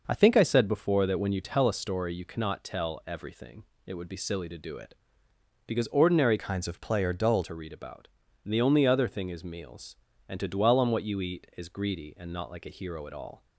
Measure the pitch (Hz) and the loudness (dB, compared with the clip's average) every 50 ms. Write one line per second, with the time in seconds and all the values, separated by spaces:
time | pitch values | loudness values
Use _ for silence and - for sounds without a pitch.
0 | _ - 117 - 202 233 - 233 180 - - 131 110 98 104 - - - 98 98 | _ -4 2 6 6 6 8 6 4 6 6 4 4 4 -2 -2 0 2 2 2
1 | 98 92 95 87 101 98 98 95 - - - 143 135 113 98 - - - 95 92 | 4 2 0 0 0 0 -2 -2 -4 -2 0 2 2 2 0 -2 -6 -4 -4 -4
2 | 90 87 87 87 87 - - 120 110 101 98 - _ - - 95 85 82 80 - | -2 -4 -6 -8 -10 -8 -6 -4 -2 -2 -4 -4 _ -8 -6 -4 -4 -4 -6 -8
3 | - 82 85 82 - 71 - _ - 60 60 - - _ _ _ _ - 98 85 | -10 -10 -10 -8 -10 -12 -14 _ -18 -16 -16 -18 -20 _ _ _ _ -10 -8 -8
4 | 87 85 95 90 - - 101 95 87 82 85 80 76 82 73 60 55 - - _ | -8 -8 -10 -10 -6 -4 -4 -4 -4 -6 -10 -10 -10 -10 -10 -10 -12 -16 -20 _
5 | _ _ _ _ _ _ _ _ _ _ _ _ _ - 117 117 117 - - 139 | _ _ _ _ _ _ _ _ _ _ _ _ _ -4 -2 -2 -2 0 4 4
6 | 156 175 175 160 139 120 110 104 - - 98 90 85 85 85 - - - 110 104 | 6 6 6 6 6 4 4 2 0 -4 -4 -4 -4 -6 -10 -10 -4 -2 0 2
7 | 95 90 90 92 110 113 117 98 82 - 85 82 80 78 80 - 64 65 - - | 2 0 0 2 2 2 2 2 0 -4 -8 -10 -10 -12 -12 -12 -12 -14 -14 -16
8 | - _ _ _ _ _ _ _ _ 104 107 113 120 135 147 151 139 127 131 131 | -20 _ _ _ _ _ _ _ _ -2 0 2 4 4 6 6 6 6 4 4
9 | 127 104 - 104 95 92 87 85 87 87 85 85 80 64 64 - - - - _ | 2 -2 -2 -6 -6 -6 -6 -8 -8 -10 -10 -10 -12 -14 -16 -16 -18 -18 -20 _
10 | _ _ _ _ _ - 98 95 101 90 87 98 104 113 123 131 127 120 113 107 | _ _ _ _ _ -12 -6 -6 -4 -4 0 2 4 4 6 4 4 2 2 0
11 | 90 107 101 98 92 90 90 - - _ - - 87 82 _ 98 101 101 95 82 | 0 -2 -4 -2 -2 -4 -6 -8 -12 _ -12 -12 -12 -10 _ -4 -2 -2 -2 -4
12 | 76 76 - - 87 85 85 87 87 - 85 85 - 78 - - 98 90 85 78 | -8 -14 -14 -12 -10 -8 -6 -6 -8 -8 -10 -12 -12 -14 -12 -10 -8 -8 -8 -8
13 | 73 73 73 71 65 - - - _ _ _ | -10 -10 -10 -10 -12 -12 -14 -18 _ _ _